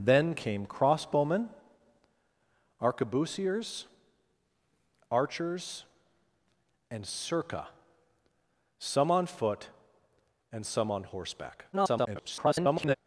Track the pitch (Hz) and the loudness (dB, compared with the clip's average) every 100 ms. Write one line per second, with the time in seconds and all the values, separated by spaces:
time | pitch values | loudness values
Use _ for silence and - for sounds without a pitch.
0 | 101 135 165 160 113 101 98 - 135 156 | 8 6 6 0 -2 -4 -6 2 4 4
1 | - 147 147 190 233 - - _ _ _ | 2 2 2 0 -2 -10 -20 _ _ _
2 | _ _ _ _ _ _ _ _ 117 - | _ _ _ _ _ _ _ _ 0 0
3 | 117 127 160 - 190 202 226 - - _ | 0 0 0 -2 -2 -2 -6 -12 -14 _
4 | _ _ _ _ _ _ _ _ _ _ | _ _ _ _ _ _ _ _ _ _
5 | _ 120 143 - 170 175 - - - _ | _ 0 0 -2 -4 -4 -8 -12 -16 _
6 | _ _ _ _ _ _ _ _ _ 110 | _ _ _ _ _ _ _ _ _ -12
7 | 98 - - 170 - 80 - - _ _ | -10 -10 -4 -4 -4 -8 -10 -18 _ _
8 | _ _ _ _ _ _ _ _ - 139 | _ _ _ _ _ _ _ _ -2 2
9 | 151 180 175 - 107 101 - - _ _ | 4 2 0 -2 -2 -2 -10 -20 _ _
10 | _ _ _ _ _ 113 104 - 107 101 | _ _ _ _ _ -12 -4 -2 0 -2
11 | 92 95 85 - 73 - - 196 196 117 | -6 -10 -10 -10 -12 -12 -6 0 2 2
12 | 120 104 - - 151 151 170 160 151 135 | 0 -4 -10 0 2 4 2 2 0 0